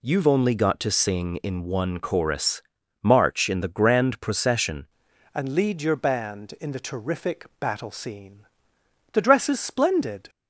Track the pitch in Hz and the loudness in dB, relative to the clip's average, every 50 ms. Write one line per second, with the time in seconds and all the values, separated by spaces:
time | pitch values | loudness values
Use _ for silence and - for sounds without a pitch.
0 | - 123 160 202 160 147 139 135 127 123 120 101 110 98 - - - 110 - - | 0 0 0 4 6 6 6 6 4 2 4 4 2 2 2 0 -2 -2 -2 0
1 | - 104 92 90 87 87 87 - - 98 92 90 87 87 92 92 92 92 87 85 | 0 0 0 0 -2 -4 -4 -4 -4 -4 -4 -4 -4 -2 -2 0 0 0 -2 -4
2 | - - 101 90 82 78 76 71 - - - - _ _ _ _ _ _ _ _ | -4 0 0 0 2 0 -2 -2 -2 -4 -4 -6 _ _ _ _ _ _ _ _
3 | - 104 123 127 95 69 - - - - 95 92 87 87 92 - 104 113 120 123 | 4 4 6 6 6 2 2 -2 -2 -2 0 -2 -2 -4 0 2 4 4 4 4
4 | 127 131 120 _ - - 101 - - 127 120 113 - - 78 71 82 _ _ _ | 2 0 -2 _ -6 -6 -4 0 0 0 0 0 -2 -4 -6 -8 -12 _ _ _
5 | _ _ _ _ _ _ _ 147 139 135 135 165 208 214 202 156 147 160 156 - | _ _ _ _ _ _ _ -6 -4 -2 0 0 0 0 -2 -2 -2 -2 -2 0
6 | - 139 131 120 113 107 104 101 104 101 - _ 175 147 135 131 - - 147 120 | 0 0 0 0 -4 -8 -8 -10 -12 -16 -14 _ -8 -8 -8 -8 -8 -8 -10 -8
7 | 107 131 165 - - 180 165 _ - - _ _ - 123 104 104 - 107 - - | -6 -6 -6 -4 -4 -6 -6 _ -14 -20 _ _ -4 -4 -4 -4 -8 -12 -12 -10
8 | - 127 104 101 98 98 101 101 104 _ _ _ _ _ _ _ _ _ _ _ | -10 -10 -12 -12 -16 -20 -20 -20 -20 _ _ _ _ _ _ _ _ _ _ _
9 | _ _ - 226 170 233 277 269 - - 277 - - - _ - 269 370 392 349 | _ _ -4 0 6 6 6 6 6 -2 -4 -4 -4 -6 _ 2 2 2 2 0
10 | - 113 104 95 - - _ _ _ | 0 -2 -8 -10 -14 -20 _ _ _